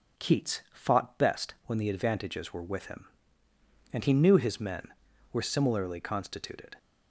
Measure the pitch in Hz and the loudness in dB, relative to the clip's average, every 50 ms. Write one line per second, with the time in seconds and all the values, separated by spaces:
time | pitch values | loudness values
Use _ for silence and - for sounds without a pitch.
0 | _ _ _ _ - - 170 107 - - - - - _ _ - - - 123 123 | _ _ _ _ 2 2 2 2 2 -6 -8 -8 -10 _ _ -8 2 4 4 4
1 | 127 - _ _ 143 110 - - - - - _ _ - 117 110 104 104 98 95 | 4 0 _ _ 2 2 2 0 -10 -12 -12 _ _ -6 -4 -2 -2 -2 -2 0
2 | - 113 110 98 - 90 - 85 85 - - 87 85 90 98 92 - - - - | 0 -2 -2 -2 -4 -6 -8 -8 -8 -8 -10 -10 -6 -6 -6 -6 -6 -10 -14 -14
3 | - - _ _ _ _ _ _ _ _ _ _ _ _ _ _ _ _ - 120 | -16 -20 _ _ _ _ _ _ _ _ _ _ _ _ _ _ _ _ -6 -2
4 | - 143 135 139 156 185 196 160 110 113 - - 107 98 92 - - - - _ | 2 4 4 6 8 8 8 6 4 0 -4 -4 -6 -6 -6 -8 -10 -14 -20 _
5 | _ _ _ _ _ _ - 123 - - - 143 143 131 113 104 95 90 87 85 | _ _ _ _ _ _ -6 -4 -4 -2 0 0 2 2 2 0 -2 -4 -6 -8
6 | - - 107 101 95 - - - - - - - - - - - _ _ _ _ | -6 -6 -6 -6 -6 -8 -12 -12 -12 -12 -14 -14 -14 -18 -20 -20 _ _ _ _
7 | _ _ | _ _